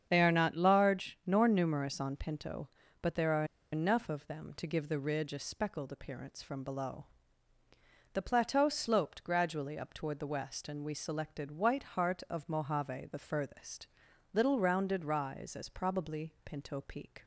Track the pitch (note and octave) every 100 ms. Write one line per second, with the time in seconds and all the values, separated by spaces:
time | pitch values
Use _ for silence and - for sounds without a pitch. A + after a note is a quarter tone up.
0 | _ F3 E3+ E3 E3 E3 F#3 G3 G3+ F#3+
1 | - - F3+ G3 A#3 G3 E3+ D3 C#3 -
2 | C3+ C#3 - D3+ - - D3 _ _ _
3 | E3+ E3 D#3+ D#3 D#3 _ _ D#3 E3+ A#3
4 | - D3 - D3+ D#3 D3+ D#3+ D#3+ D3 D3+
5 | C#3+ D3+ D3+ C#3+ - - G#3 - C3 C#3
6 | - B2+ C3+ - - C#3 C3+ C3+ C3 -
7 | - _ _ _ _ _ _ _ _ _
8 | _ - - A#3+ A#3 C#4 D4 C#4+ - A3
9 | D3+ - - F3 F3 D#3 C#3 D3+ - -
10 | D#3 D3 C#3+ C#3+ B2 - - D3 D3 D3
11 | - D#3 D#3 - C#3+ D3+ G#3+ C4+ - -
12 | F3 F#3 - E3 - D#3 C#3+ D3 C#3+ C3
13 | C#3+ C#3+ - D3+ C#3 - - - - _
14 | - _ _ F#3+ B3+ C4+ F#3 F#3 F#3+ F#3+
15 | D3+ D3+ C3+ A#2 - - - - F#3 F#3+
16 | D#3 D#3 D#3+ _ - D3 - C#3 - D3
17 | - -